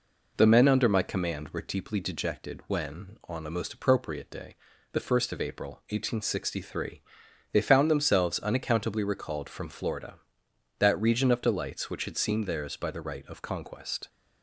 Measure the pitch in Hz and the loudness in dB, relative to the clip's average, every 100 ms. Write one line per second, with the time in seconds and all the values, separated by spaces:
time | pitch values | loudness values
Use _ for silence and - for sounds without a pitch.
0 | _ _ _ - 110 113 139 131 120 98 | _ _ _ 4 8 8 6 6 4 2
1 | - 95 87 76 76 82 - 95 - 104 | 2 -2 -2 -4 -6 -8 -4 -6 -2 -4
2 | 92 82 85 78 76 71 - 92 76 80 | -4 -4 -4 -4 -10 -12 -4 -4 -4 -8
3 | 95 - - 165 160 175 - - - 131 | -12 -16 -10 -8 -4 -4 -6 -2 2 2
4 | - 73 - - - - _ _ _ - | 0 -8 -8 -12 -12 -18 _ _ _ -6
5 | - 123 - 78 71 - 71 71 _ 107 | 0 0 0 -4 -6 -6 -10 -10 _ -6
6 | - 110 - - - 98 - 85 76 - | -4 -4 -4 -4 -4 -8 -6 -6 -6 -8
7 | _ - - _ _ 104 - 135 156 151 | _ -20 -20 _ _ 0 6 6 6 2
8 | - 98 90 - 101 123 - 117 110 107 | 4 4 2 0 0 -2 2 0 2 -2
9 | 101 98 - 76 73 - 80 - 87 73 | -2 -2 -4 -4 -6 -8 -10 -4 -4 -4
10 | - - _ _ _ _ _ _ 104 87 | -8 -16 _ _ _ _ _ _ 2 4
11 | 113 117 131 120 120 95 71 - - 87 | 2 4 4 4 2 0 -4 -6 -8 -6
12 | - 85 - 107 95 80 73 - 82 80 | -6 -4 0 0 0 -2 -4 -4 -4 -4
13 | 78 69 69 85 - 90 80 - - - | -6 -8 -10 -14 -6 -6 -6 -12 -8 -8
14 | - _ _ _ | -10 _ _ _